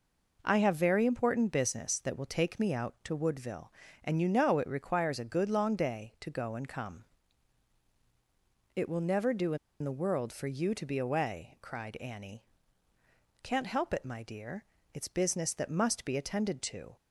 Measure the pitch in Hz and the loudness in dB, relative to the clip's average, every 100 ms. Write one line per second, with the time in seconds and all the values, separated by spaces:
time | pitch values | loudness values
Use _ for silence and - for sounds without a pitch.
0 | _ _ _ _ - 208 208 156 175 196 | _ _ _ _ 2 6 6 6 4 6
1 | 233 240 240 240 220 147 127 113 - - | 4 4 2 4 4 4 2 -2 -4 -2
2 | - - 135 - 170 - 214 127 117 _ | -2 -4 -4 0 0 2 0 0 -2 _
3 | - 156 160 139 120 92 - - - - | -6 0 0 0 -6 -8 -12 -20 -20 -10
4 | - 160 180 214 294 160 123 135 - 180 | -2 2 4 4 4 4 2 -4 -2 0
5 | 165 123 117 165 202 214 214 208 147 110 | 0 -2 -2 0 2 2 2 2 0 -2
6 | 110 _ - 139 117 113 135 - 104 87 | -12 _ -8 -4 -4 -4 -6 -6 -8 -10
7 | - _ _ _ _ _ _ _ _ _ | -18 _ _ _ _ _ _ _ _ _
8 | _ _ _ _ _ _ _ - 170 170 | _ _ _ _ _ _ _ -4 -2 0
9 | 170 196 233 226 175 156 _ _ 143 131 | 2 2 2 2 0 0 _ _ -4 -2
10 | 185 160 120 - 139 135 175 220 139 135 | 0 0 -2 -4 -6 -2 0 0 -2 -2
11 | 123 151 135 87 - - - 120 110 107 | 2 2 0 -4 -12 -20 -10 -8 -8 -10
12 | 127 107 98 110 _ _ _ _ _ _ | -10 -10 -12 -16 _ _ _ _ _ _
13 | _ _ _ _ - 254 240 254 339 - | _ _ _ _ -2 -2 0 -2 -2 -4
14 | 127 117 113 110 110 190 _ _ _ - | -4 -10 -10 -10 -8 -10 _ _ _ -12
15 | - - 180 180 165 - - 160 233 - | -4 0 0 0 -4 -4 -2 2 2 0
16 | - 131 - 202 208 139 - 101 67 - | -2 -2 -2 -2 -2 -2 -6 -8 -14 -18
17 | _ | _